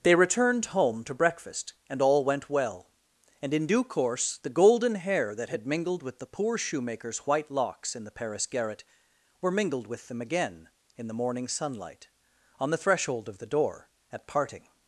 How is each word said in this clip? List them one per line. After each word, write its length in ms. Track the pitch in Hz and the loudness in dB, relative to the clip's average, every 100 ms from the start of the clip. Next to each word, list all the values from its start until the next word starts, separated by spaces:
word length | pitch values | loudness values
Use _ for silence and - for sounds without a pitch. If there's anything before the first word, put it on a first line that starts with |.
They 120 | 175 | 6
returned 580 | 175 180 233 247 247 220 | 6 6 4 2 2 0
home 300 | 190 139 113 | 2 2 0
to 100 | 117 | -8
breakfast, 600 | 131 165 165 95 - - _ _ | 0 0 0 -12 -12 -12 _ _
and 140 | 135 | 2
all 240 | 135 143 | 4 4
went 240 | 135 139 - | 4 -2 0
well, 400 | 143 123 92 - _ _ _ _ _ | 0 0 -4 -18 _ _ _ _ _
and 140 | 139 | -2
in 140 | 156 156 | -2 2
due 160 | 226 | 2
course 560 | 254 165 127 123 - - | 2 0 -2 0 -4 -4
the 80 | 143 | -4
golden 460 | 123 196 233 240 | 6 8 8 2
hair 400 | 208 180 185 107 | -2 -2 0 0
that 140 | 104 117 | -4 -6
had 180 | 127 113 | -6 -2
mingled 340 | 156 170 180 | -2 -2 -4
with 160 | 131 - | -6 -10
the 80 | |
poor 340 | 127 - 214 233 | -12 -4 -2 -2
shoemaker's 720 | - 151 120 113 117 110 - | -4 -4 -4 -6 -8 -6 0
white 240 | 147 147 | 0 0
locks 460 | 139 113 - - 120 | -2 -2 -4 -10 -10
in 80 | |
the 120 | 107 - | -12 -8
Paris 300 | 113 104 - | -8 -6 -4
garret, 380 | 127 110 104 - _ _ _ _ _ | -2 -2 -6 -16 _ _ _ _ _
were 100 | 185 | 0
mingled 360 | 196 196 139 107 | 0 0 -2 -6
with 200 | 117 - | -12 -10
them 140 | 120 | -10
again 480 | 117 175 139 82 80 _ _ - | -4 -2 -2 -6 -20 _ _ -12
in 100 | 113 | -8
the 60 | |
morning 360 | 113 123 123 127 | -4 -2 -2 -6
sunlight, 580 | - 151 117 85 - - _ _ _ _ _ | -4 -6 -6 -12 -14 -20 _ _ _ _ _
on 100 | 139 | -2
the 60 | 160 | 0
threshold 500 | 196 180 - 120 110 | 2 2 0 -4 -6
of 120 | 98 | -14
the 80 | 113 | -2
door 420 | 147 123 - - _ _ | 0 0 -2 -18 _ _
at 160 | 107 | -14
parting. 440 | - 147 139 92 _ _ | -4 -2 -2 -8 _ _